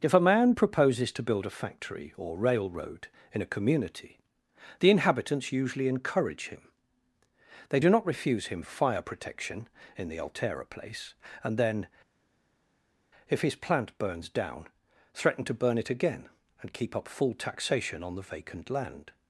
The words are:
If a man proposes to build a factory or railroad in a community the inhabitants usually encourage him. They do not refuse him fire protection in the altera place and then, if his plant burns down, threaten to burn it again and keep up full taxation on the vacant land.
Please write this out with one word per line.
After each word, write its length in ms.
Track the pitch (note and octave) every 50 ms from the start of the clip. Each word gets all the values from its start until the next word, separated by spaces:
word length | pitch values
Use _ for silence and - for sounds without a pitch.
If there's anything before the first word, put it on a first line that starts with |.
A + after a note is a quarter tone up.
If 140 | - C3+ -
a 120 | F#3 F3
man 280 | F3+ G3+ A3+ B3 B3 A#3+
proposes 560 | - G#3+ - - - C#3+ C#3 B2 A2+ B2 -
to 120 | - - A#2
build 220 | A#2 A2 G2+ F#2+
a 60 | G2+
factory 600 | - - - G2+ - _ - - F2 - D2+ D#2 -
or 180 | - - E2+ E2
railroad 720 | F2+ G#2+ B2+ B2 A2 G2 F#2+ E2+ E2 D#2 D#2 - - - - _ - - _ -
in 80 | A2
a 120 | F#2 - -
community 640 | G#2+ G2 A2+ D#3+ D3+ A#2 - - - - - - _ _ _ _ _ _ _ _ - - - - _
the 100 | - F#3
inhabitants 640 | G#3 F3 C#3 F#3 D3 B2 - - D3 C#3 - -
usually 360 | C#3 C3 C3+ B2+ - C3+ C3+
encourage 600 | C3 B2+ C3 C3 - - F#3+ D#3 F#2+ D2 - -
him. 220 | - - - _ _ _ _ _ _ _ _ _ _ _ _ _ _ _ _ _ _ - - - _
They 100 | -
do 120 | C#3 D3+ F3
not 160 | G#3 A#3 G#3+
refuse 400 | F3 D3 - - D3 B2 G2+ -
him 180 | - G2 E2+ D#2+
fire 380 | - - - D3+ C3 A2 F2
protection 680 | - - - - - - - - - - - G#2+ A#2 - _ - - - -
in 120 | - F#2+ D#2+
the 120 | E2 E2
altera 460 | D2 D#2 _ - B2+ G#2+ D#2+ C2 -
place 480 | _ - - - A2 G#2+ - - - - _ - - - -
and 140 | - B2 A2
then, 300 | A2+ A#2+ A2 G#2+ G#2+ F#2 - _ _ _ _ _ _ _ _ _ _ _ _ _ _ _ _ _ _ _ _ _ _ _ _ _ - _ _
if 120 | D3 -
his 120 | - D3 -
plant 420 | - - - F3 C#3 A2 - _ _
burns 300 | G#2+ G2 F2 E2 E2+ -
down, 400 | _ B2 G2 D#2 A#1+ C#2+ E2+ - _ _ _ _ _ _ _ _ _
threaten 300 | - - D#3 - - B2+
to 100 | - B2
burn 240 | A2+ B2 B2 A#2
it 140 | A#2 G#2+ -
again 360 | B2+ B2 - E3 A#2+ - - - _ _ _ _ _ _
and 120 | - G#2+ -
keep 220 | - A#2+ G#2+ -
up 120 | G#2+ -
full 280 | - - - C#3+ B2+ A2
taxation 680 | - - A2 - - - - C#3+ A#2+ - - - E2
on 140 | F2 F2+ F2+
the 180 | G2 F#2+ - -
vacant 380 | D#2 - - - E2+ - -
land. 400 | C3 C#3 B2+ D#2 C2 - - - _ _ _